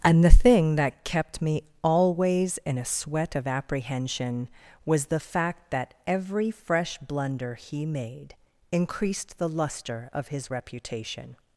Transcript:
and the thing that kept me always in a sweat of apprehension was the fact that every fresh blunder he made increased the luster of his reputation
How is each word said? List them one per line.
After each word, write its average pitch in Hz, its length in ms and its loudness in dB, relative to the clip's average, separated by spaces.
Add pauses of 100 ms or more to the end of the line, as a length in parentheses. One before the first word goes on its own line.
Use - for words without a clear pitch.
and 165 200 6
the 175 80 10
thing 160 460 10
that 143 260 -2
kept - 400 -6
me 156 180 -2 (220)
always 180 800 0
in 135 120 -4
a 123 80 -8
sweat 156 500 -6
of 135 120 -4
apprehension 127 1000 -6 (360)
was 151 220 0
the 160 140 -4
fact 170 500 -6
that 127 240 -6 (140)
every 190 420 -4
fresh 170 480 -4
blunder 135 560 -6
he 147 320 -10
made 139 480 -8 (380)
increased 185 640 -4
the 170 120 -4
luster 139 640 -6
of 143 140 -6
his 139 240 -10
reputation 123 880 -12 (180)